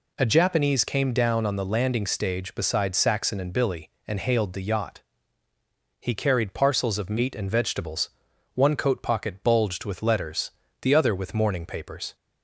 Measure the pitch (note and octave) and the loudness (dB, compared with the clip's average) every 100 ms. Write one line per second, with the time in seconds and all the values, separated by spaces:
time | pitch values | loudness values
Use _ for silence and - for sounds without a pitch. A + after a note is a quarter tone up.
0 | _ - B2 D3 F3+ E3 C#3+ C3+ - C#3 | _ 0 4 6 4 2 2 2 0 0
1 | C3+ A#2+ A#2 A2+ G#2+ G2 F#2+ A2 C3 A#2+ | 2 2 2 2 2 0 0 2 2 0
2 | G2+ - G2 F#2 F#2 - - A2 G2 F#2 | -2 -2 -2 -2 -6 -4 -2 0 0 0
3 | A#2+ G#2+ - G2+ F#2 G#2 A#2 E2 - _ | 0 0 -2 -4 -2 0 0 -2 -10 _
4 | - G#2 B2 B2 G2+ F#2+ F#2+ A2 F2+ - | -6 -4 0 0 0 -4 -2 -2 -4 -12
5 | _ _ _ _ _ _ _ _ _ _ | _ _ _ _ _ _ _ _ _ _
6 | - A2+ C#3+ B2+ G#2+ - C#3 C3 A#2+ G2+ | -6 -2 2 2 0 2 2 2 -2 -2
7 | F#2 G#2+ C3 A#2 G2 A#2 A2+ - D#2+ D#2+ | -2 -2 -2 -2 0 0 0 -4 -6 -6
8 | - _ _ _ _ - C#3 D3+ C#3 C3 | -8 _ _ _ _ 0 2 2 0 -2
9 | - A2+ G#2 F#2+ A#2+ A#2 G#2+ - G#2+ F#2 | -2 -2 -2 -2 2 2 2 -2 -6 -2
10 | A2 G#2+ E2 D#2 - _ _ _ B2+ D3 | 0 0 -2 -6 -8 _ _ _ 2 4
11 | C3+ F#2+ F#2 A2 G#2+ F2+ E2+ E2+ - E2 | 4 0 -2 0 0 -2 -6 -8 -10 -12
12 | - - _ _ | -12 -14 _ _